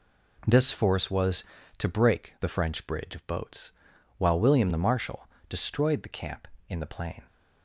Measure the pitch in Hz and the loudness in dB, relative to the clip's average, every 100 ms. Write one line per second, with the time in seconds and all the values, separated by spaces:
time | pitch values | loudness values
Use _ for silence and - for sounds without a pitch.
0 | _ _ _ - - 123 - - 101 92 | _ _ _ -6 4 4 4 2 2 2
1 | - 95 95 92 - - - - 90 107 | 0 0 0 -2 -8 -20 -20 -6 -4 2
2 | 117 87 - _ 87 - 80 78 - 80 | 2 2 -6 _ -4 -2 -2 -4 -6 -8
3 | - 82 - 87 - - - _ _ _ | -8 -14 -6 -6 -6 -12 -14 _ _ _
4 | _ _ 90 85 117 143 95 82 98 123 | _ _ 2 4 4 4 4 2 0 0
5 | - - - _ _ - - - 151 139 | -4 -12 -18 _ _ -4 -4 -2 0 -2
6 | - - 78 71 - - _ 85 78 - | -4 -10 -10 -10 -14 -20 _ -6 -6 -8
7 | 85 - - _ _ _ | -8 -10 -20 _ _ _